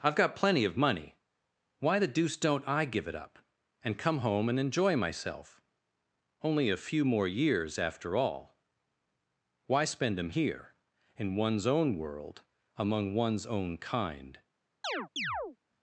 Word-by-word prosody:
"I've 150 +1 +4
got - - +4
plenty 195 - +4
of 95 - -1
money; - - +1 0.7
why 200 - +3
the 195 -2 +3
deuce 160 -1 0
don't 145 -4 +1
I 145 +3 +2
give 110 -6 -3
it - - -6
up, - - -12 0.5
and 105 -2 -2
come 160 -3 +1
home 110 -3 +1
and 125 +2 +1
enjoy 170 +8 +3
myself? 80 -3 -4 0.8
Only 150 -6 +2
a 95 - +2
few 150 - 0
more 110 -7 +3
years, 90 - +1
after - - -3
all; - - -1 1.1
why 140 +4 +3
spend 135 -8 0
them 85 -2 -3
here, 85 - -2 0.4
in 95 -1 -4
one's 110 -1 +1
own 135 - +3
world, 75 -2 -9 0.3
among 105 -2 -1
one's 110 -3 +1
own 95 -7 -3
kind?" 75 - -5
115 Hz, 145 wpm, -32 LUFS, 100-150 Hz, 1.1 s, I've